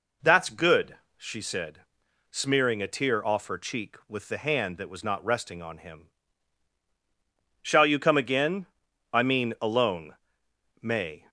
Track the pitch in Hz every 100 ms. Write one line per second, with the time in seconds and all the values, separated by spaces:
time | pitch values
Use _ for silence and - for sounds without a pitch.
0 | _ _ 156 180 - 107 170 123 - -
1 | _ _ - 110 - 95 80 - _ _
2 | _ _ _ - 139 139 127 107 98 -
3 | 135 110 107 104 - 92 - 123 98 -
4 | _ 104 - 98 147 143 98 90 92 90
5 | 107 98 95 120 - 87 82 80 90 80
6 | 82 _ _ _ _ _ _ _ _ _
7 | _ _ _ _ _ _ - 156 151 147
8 | 160 147 120 131 147 196 180 _ _ _
9 | _ 117 127 131 120 113 110 117 117 87
10 | 76 - _ _ _ _ _ _ 113 113
11 | 85 76 _